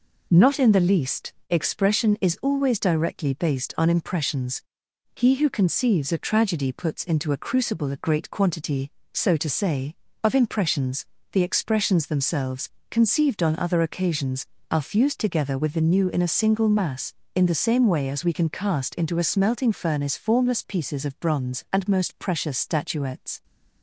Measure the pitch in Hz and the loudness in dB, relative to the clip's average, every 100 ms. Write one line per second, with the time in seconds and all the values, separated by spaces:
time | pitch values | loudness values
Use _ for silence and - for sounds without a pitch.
0 | _ _ _ 170 254 285 247 196 175 196 | _ _ _ 6 6 6 4 4 4 2
1 | 131 - - - _ 165 - - 202 208 | 0 -6 -12 -20 _ -2 -2 0 0 2
2 | 220 208 185 - 277 277 277 233 190 160 | 0 2 0 0 -2 0 0 0 0 0
3 | 165 - 143 139 165 135 - - 165 170 | -2 -2 -4 0 0 -2 -4 0 2 0
4 | - 175 147 135 127 - _ _ _ _ | -2 -4 -2 -4 -4 -8 _ _ _ _
5 | _ - 247 262 294 - 180 - 247 185 | _ 0 2 2 0 2 0 2 2 2
6 | 139 165 - 214 220 156 131 - 170 - | 0 -4 0 0 0 0 -4 -2 -6 -6
7 | - 156 156 139 - 262 - 180 139 139 | -2 0 0 -4 -2 -2 -2 -4 -4 -2
8 | - 156 - - 196 165 - 139 135 - | -2 -2 -2 0 0 0 -4 -4 -4 -10
9 | _ - - 160 151 - 190 139 139 - | _ -4 0 0 0 -2 -2 -2 -4 -10
10 | - _ 220 269 240 - 175 - 131 131 | -20 _ 0 2 0 0 -2 0 -2 -4
11 | - - _ 190 175 - - 220 - 180 | -10 -20 _ -2 0 -2 0 -2 2 0
12 | - 147 - 151 131 131 - - _ 226 | 0 -2 -2 -2 -2 -6 -10 -16 _ 0
13 | 226 - 302 214 160 156 170 170 165 - | 2 2 0 2 0 0 0 0 0 0
14 | 185 156 131 131 - - - 160 - 208 | -2 0 -2 -4 -8 -18 -2 -2 0 0
15 | 277 - 208 160 139 135 151 160 160 190 | 0 0 -2 0 -2 0 0 0 2 2
16 | 185 185 175 - 220 214 220 208 170 131 | 2 0 0 0 0 2 2 2 0 -4
17 | - - - - 180 160 - 247 240 160 | -10 -14 -6 0 2 2 0 2 2 2
18 | 135 143 175 165 160 - 202 151 131 - | 0 -2 -2 0 -2 0 -2 -2 -2 -4
19 | 165 170 165 196 196 233 247 196 170 151 | -2 0 0 2 2 2 -2 0 -2 0
20 | 143 - - 240 247 240 - 185 151 139 | -2 -4 0 2 2 -2 -4 -4 -4 -4
21 | 143 - 170 147 127 127 - 196 185 190 | -4 -2 -2 0 -2 -6 -2 -2 0 0
22 | 180 - - 165 156 135 - 156 - 151 | -2 -6 -4 -4 -4 -6 -2 -2 -2 -4
23 | 139 131 - - _ _ _ _ | -4 -6 -12 -14 _ _ _ _